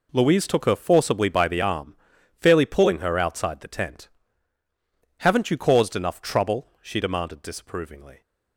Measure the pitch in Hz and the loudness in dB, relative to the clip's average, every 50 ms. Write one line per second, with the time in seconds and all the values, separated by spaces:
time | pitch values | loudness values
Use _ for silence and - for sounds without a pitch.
0 | _ _ - 123 123 135 175 196 - - - 160 - 120 101 - - - 175 165 | _ _ 0 2 2 4 2 2 0 -2 -4 -2 0 0 -2 -2 2 4 4 4
1 | - - 113 98 104 98 85 90 87 85 87 87 95 101 87 76 71 73 - _ | 4 2 -2 0 -2 0 2 0 0 0 0 -2 -2 -2 -2 -4 -8 -12 -20 _
2 | _ _ _ _ _ _ _ _ - 165 165 160 143 - - - 196 - 87 76 | _ _ _ _ _ _ _ _ 4 4 4 4 2 0 2 2 2 2 2 -2
3 | 87 90 85 90 87 82 - - - 85 76 - - - - - 98 73 69 - | -4 -2 -2 0 -2 -2 -4 -6 -6 -6 -6 -10 -16 -14 -8 -8 -8 -8 -8 -20
4 | - _ _ _ _ _ _ _ _ _ _ _ _ _ _ _ _ _ _ _ | -20 _ _ _ _ _ _ _ _ _ _ _ _ _ _ _ _ _ _ _
5 | _ _ _ _ - 175 190 240 - - 175 135 - - 135 120 113 - - 101 | _ _ _ _ 0 2 2 2 -2 -2 -6 -2 2 4 4 4 4 2 -2 -4
6 | 90 87 - - - - - 110 101 110 104 123 - _ _ _ _ - - 110 | -4 -4 -6 -6 -14 -4 -2 -2 0 0 -4 -6 -6 _ _ _ _ -8 -6 -4
7 | 101 92 92 90 85 80 80 71 - 85 85 - _ - - 90 82 - 76 71 | -4 -2 -4 -4 -6 -6 -10 -14 -14 -16 -16 -16 _ -12 -12 -12 -10 -12 -16 -20
8 | 73 71 - _ _ _ _ _ _ _ _ | -20 -20 -20 _ _ _ _ _ _ _ _